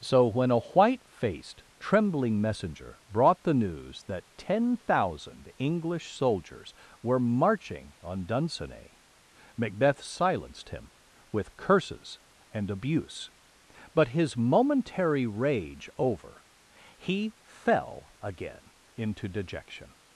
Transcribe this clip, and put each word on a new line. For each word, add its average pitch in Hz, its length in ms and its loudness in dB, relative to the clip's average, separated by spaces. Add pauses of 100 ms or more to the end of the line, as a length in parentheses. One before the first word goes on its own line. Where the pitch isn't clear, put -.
So, 127 240 6
when 127 220 2
a 120 120 4
white 240 460 2
faced, - 560 -6 (160)
trembling 143 640 2
messenger 85 600 -6 (100)
brought 131 320 4
the 165 100 2
news 80 520 -2
that 92 180 -8 (120)
ten 233 400 0
thousand 87 840 -2
English 165 480 -2
soldiers - 680 -2 (300)
were 127 160 2
marching 120 800 0
on 90 240 -6
Dunsinane, 85 680 -4 (600)
Macbeth 117 460 2
silenced 131 680 -4
him - 220 -12 (400)
with 104 240 -4
curses - 640 0 (320)
and 101 200 -4
abuse. 127 580 -4 (640)
But 147 240 4
his 165 180 2
momentary 160 920 2
rage 107 600 -2 (100)
over, - 500 -4 (500)
he 202 340 -2 (120)
fell - 800 0
again 90 480 -10 (240)
into 107 320 -4
dejection. 90 680 -10 (220)